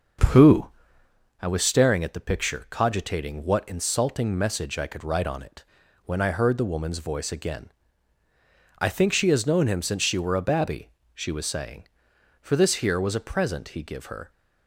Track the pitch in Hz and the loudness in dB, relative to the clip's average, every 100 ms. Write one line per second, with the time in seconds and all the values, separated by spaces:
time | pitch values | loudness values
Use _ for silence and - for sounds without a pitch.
0 | _ - - 127 151 85 - _ _ _ | _ 2 6 10 10 8 0 _ _ _
1 | _ _ _ _ 90 90 - - 131 95 | _ _ _ _ -4 -2 0 4 4 4
2 | 82 - - 92 - - - - 117 104 | -2 -6 -4 -2 -4 -8 -14 -2 0 0
3 | - 87 73 73 76 101 - 90 - - | -4 -6 -6 -8 -2 -2 -2 -8 -4 0
4 | 127 - 113 92 107 - 73 - 71 82 | -2 -2 -2 0 -2 -4 -6 -6 -8 -8
5 | 78 82 78 67 65 - _ _ _ _ | -4 -2 -2 -6 -14 -20 _ _ _ _
6 | - 90 98 90 120 127 110 80 78 85 | -6 -2 -2 2 0 0 -2 -2 -4 -6
7 | 80 73 - 82 85 64 - _ _ _ | -6 -8 -6 -8 -8 -8 -14 _ _ _
8 | _ _ _ _ _ _ _ _ 95 - | _ _ _ _ _ _ _ _ -4 2
9 | 190 - 190 139 117 175 131 92 - 101 | 2 2 2 2 2 2 2 0 -2 -2
10 | - 95 87 92 92 160 156 71 - _ | -2 -2 0 0 0 0 -2 -6 -12 _
11 | _ - - 76 - 78 62 65 - _ | _ -10 -6 -4 -6 -6 -8 -14 -20 _
12 | _ _ _ _ - 143 185 - 107 90 | _ _ _ _ -4 2 2 2 0 0
13 | 98 110 - - 78 73 - 82 76 67 | 0 -4 -4 -4 -4 -4 -8 -12 -10 -12
14 | - 53 - _ _ _ | -12 -14 -14 _ _ _